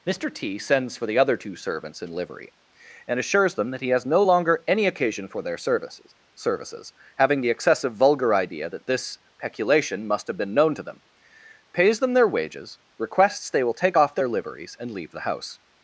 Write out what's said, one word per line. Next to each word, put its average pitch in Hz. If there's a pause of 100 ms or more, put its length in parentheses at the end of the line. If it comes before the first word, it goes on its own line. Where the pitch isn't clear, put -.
Mister 185
T 101
sends 131
for 120
the 107
other 131
two 98
servants 78
in 85
livery, 85 (540)
and 123
assures 190
them 113
that 127
he 131
has 127
no 156
longer 180
any 202
occasion 110
for 101
their 85
services - (180)
services, - (240)
having 135
the 120
excessive 123
vulgar 131
idea 87
that 87
this - (200)
peculation 113
must 104
have 101
been 98
known 151
to 104
them. - (720)
Pays 214
them 254
their 247
wages, 80 (180)
requests -
they 139
will 117
take 180
off 151
their 135
liveries, 82
and 123
leave 92
the 82
house. - (220)